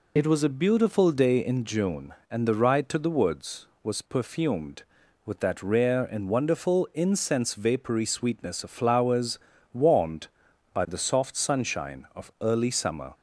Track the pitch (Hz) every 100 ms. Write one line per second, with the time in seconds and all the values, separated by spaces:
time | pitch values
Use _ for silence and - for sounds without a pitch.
0 | _ 151 151 156 147 135 185 226 226 -
1 | 180 139 127 127 - 127 113 107 98 73
2 | 69 - _ 117 117 107 120 139 135 160
3 | 156 156 92 73 - - - _ 110 104
4 | - 131 113 - 160 92 73 69 - _
5 | _ _ - 101 95 90 95 113 123 127
6 | 123 107 95 113 151 165 185 180 - 156
7 | 180 196 - 135 120 - 110 127 - 113
8 | 113 - 120 113 95 - 95 - 117 120
9 | 123 123 120 - _ _ _ 120 151 135
10 | 80 80 - _ _ _ _ - 87 87
11 | - 131 131 - - 135 113 - 69 67
12 | - - - _ 110 117 120 - 90 78
13 | 65 -